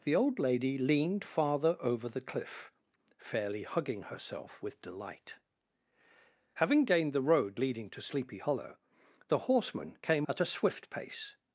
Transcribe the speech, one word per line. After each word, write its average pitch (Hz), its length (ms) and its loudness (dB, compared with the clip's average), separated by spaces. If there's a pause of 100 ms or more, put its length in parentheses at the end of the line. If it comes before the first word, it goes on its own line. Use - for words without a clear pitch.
The 143 120 2
old 254 240 2
lady 131 400 2
leaned 151 440 2
farther 151 540 2
over 120 300 0
the 127 140 -4
cliff, - 500 -8 (460)
fairly 104 460 -4
hugging 127 400 -2
herself - 580 -10
with 101 180 -8
delight. 92 560 -12 (1160)
Having 254 320 4
gained 165 260 4
the 139 100 2
road 131 360 4
leading 117 320 -2
to - 120 -12
Sleepy 127 360 -6
Hollow, 120 400 -4 (500)
the 147 120 2
horseman - 600 0
came 151 280 2
at 156 140 -2
a 170 40 4
swift - 440 -2
pace. - 460 -10 (180)